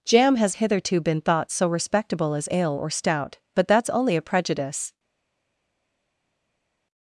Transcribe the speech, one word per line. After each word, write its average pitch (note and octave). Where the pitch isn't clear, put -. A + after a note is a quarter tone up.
Jam B3+
has G#3+
hitherto G3
been D#3
thought E3
so F3+
respectable E3
as D3
ale F3
or D3
stout, -
but F#3
that's A3
only A#3+
a D#3
prejudice. D3+